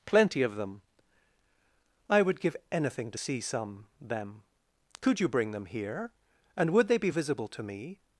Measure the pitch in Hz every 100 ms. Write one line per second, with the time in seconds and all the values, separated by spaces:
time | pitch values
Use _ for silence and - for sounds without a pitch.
0 | - - 208 139 123 104 101 98 _ _
1 | _ _ _ _ _ _ _ _ _ _
2 | - 208 190 - 170 - _ 170 143 -
3 | 117 110 - 131 - 123 107 101 107 _
4 | 120 113 101 107 _ _ _ _ _ -
5 | 262 247 170 131 110 107 90 113 101 139
6 | 233 _ _ _ _ - 160 202 226 233
7 | 190 165 151 123 107 - 104 101 143 196
8 | _